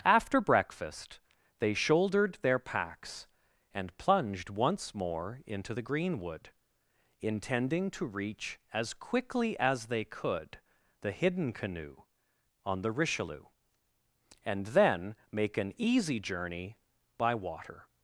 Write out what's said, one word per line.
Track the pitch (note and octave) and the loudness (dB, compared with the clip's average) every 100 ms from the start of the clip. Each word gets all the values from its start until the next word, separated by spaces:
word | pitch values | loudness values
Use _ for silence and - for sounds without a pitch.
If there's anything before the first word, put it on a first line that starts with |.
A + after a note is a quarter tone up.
After | - A3 - C4+ | 8 6 6 2
breakfast | G3 A2 - - D#2 - - - _ _ _ _ | 6 6 6 -6 -8 -8 -16 -20 _ _ _ _
they | G#2+ | 0
shouldered | G#2 - D#3+ G3 G3+ G#3 - | 2 4 4 6 2 0 0
their | C3 B2+ | 2 2
packs | - G#2+ E2+ E2+ - - - _ _ _ _ | 0 -2 -2 -8 -14 -14 -16 _ _ _ _
and | G2 F#2 - | -6 -6 -2
plunged | - G3 A2+ F#2+ F2 | 4 4 2 -4 -6
once | G2+ C3 G3 - | 2 2 2 -6
more | G#2 F2+ E2 F2+ B2+ | -4 -2 -2 -6 -10
into | - G2+ - | -8 -8 -6
the | A#2 | -8
greenwood, | A#2 D3 F#3 C#3 F2 D#2 - _ _ _ _ _ _ _ | -2 -2 -2 -2 -6 -10 -14 _ _ _ _ _ _ _
intending | G#2+ G#2+ - B2 C3 E3 F#3+ | -4 -2 0 0 2 0 -2
to | - | -4
reach | D3+ G2 G#2 G#2 - - _ | -4 -2 -4 -6 -10 -12 _
as | A2 A#2 | -6 -6
quickly | - - B3 B3 B3 A#3 - | -8 -2 -2 0 -2 -2 2
as | C3 C3+ A2+ | 2 0 -2
they | A#2 | -4
could | G#2+ - C#3 F2 D#2 - _ _ _ _ | -4 -6 -2 -2 -6 -18 _ _ _ _
the | G#2+ | -6
hidden | G2 F3 F3+ C#3+ | 0 0 2 -2
canoe | - G#2 E2+ D2+ C2+ _ _ _ _ _ _ | -2 -6 -6 -10 -14 _ _ _ _ _ _
on | G2 F#2+ | -4 -2
the | G#2+ | -2
Richelieu, | A2+ D#3+ - F2 D2 - _ _ _ _ _ _ _ _ - | 0 -2 -2 -6 -8 -16 _ _ _ _ _ _ _ _ -10
and | A#2 G2 G2+ | -6 -4 2
then | D3 G3 F#2 F#2+ - _ | 6 6 4 -4 -12 _
make | G#2+ G#2 - | -2 0 0
an | G2 - | -4 -2
easy | A3+ B3+ E3+ A#2 | 2 2 2 -4
journey | F#2+ F2+ F2 F2 F#2 - _ _ _ - | -4 -4 -4 -6 -10 -12 _ _ _ 0
by | A#2 | 0
water. | A#2 F2+ D#2 - - - _ | 0 -4 -8 -12 -18 -20 _